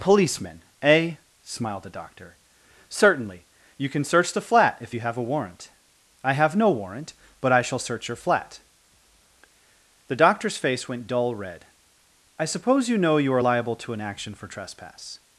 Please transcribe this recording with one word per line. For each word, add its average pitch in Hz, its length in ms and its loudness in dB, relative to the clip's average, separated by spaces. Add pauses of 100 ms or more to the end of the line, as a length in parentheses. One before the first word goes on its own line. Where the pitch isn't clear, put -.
"Policeman, 143 600 2 (180)
eh?" 160 360 4 (260)
smiled 104 400 -8
the 92 120 -18
doctor. 87 420 -16 (520)
"Certainly 120 560 2 (300)
you 135 140 -4
can 147 160 -2
search 175 260 2
the 208 80 -4
flat 214 400 4
if 120 160 -12
you 117 80 -6
have 117 160 -6
a 123 60 -4
warrant." 113 480 -6 (520)
"I 131 120 0
have 151 200 2
no 214 140 4
warrant, 113 460 -6 (260)
but 131 100 2
I 123 120 6
shall 123 160 -4
search - 280 -8
your 120 100 -8
flat." - 440 -4 (1500)
The 139 60 -6
doctor's 196 440 2
face 131 280 -2
went 120 200 -10
dull 123 280 -2
red. 95 300 -12 (720)
"I 160 80 -2
suppose 240 460 0
you 226 80 2
know 160 180 4
you 135 160 2
are 127 80 4
liable 120 380 0
to - 160 -10
an 107 80 -6
action 104 340 -10
for 98 140 -16
trespass?" - 720 -16 (180)